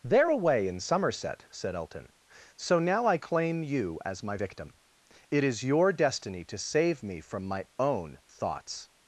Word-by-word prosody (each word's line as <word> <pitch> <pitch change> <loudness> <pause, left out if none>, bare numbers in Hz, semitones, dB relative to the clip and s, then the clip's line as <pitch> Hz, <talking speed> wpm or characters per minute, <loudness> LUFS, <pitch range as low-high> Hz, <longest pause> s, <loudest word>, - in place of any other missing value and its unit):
They're 315 +3 +6
away 170 - +4
in 90 0 -6
Somerset," 95 - -1
said - - -6
Elton," - - -9 0.5
so 175 - +3
now 190 +8 +2
I 210 -6 +5
claim 165 0 0
you 130 - -2
as 95 +1 -6
my 100 -1 -4
victim. 100 -1 -8 0.6
It 145 -1 +3
is 125 -6 +1
your 155 +9 +5
destiny 100 - 0
to 105 - -10
save 155 - +2
me 95 -6 -8
from 95 +4 -8
my 95 0 -5
own 110 - -1
thoughts." - - -6
135 Hz, 165 wpm, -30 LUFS, -, 0.6 s, They're